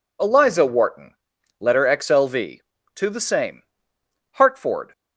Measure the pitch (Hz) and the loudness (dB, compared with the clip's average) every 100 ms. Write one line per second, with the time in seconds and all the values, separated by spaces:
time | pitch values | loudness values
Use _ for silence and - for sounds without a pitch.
0 | _ - 202 262 277 170 139 120 110 - | _ -6 0 2 2 2 0 2 0 -2
1 | 71 _ _ _ _ _ 113 123 135 143 | -20 _ _ _ _ _ 0 2 0 -2
2 | - 143 135 127 90 58 _ _ _ - | 0 0 2 -4 -8 -12 _ _ _ -8
3 | 202 214 - 180 110 64 _ _ _ _ | -8 -6 -4 -4 -4 -10 _ _ _ _
4 | _ _ _ - 269 262 139 85 62 _ | _ _ _ 0 0 0 -6 -6 -10 _
5 | _ | _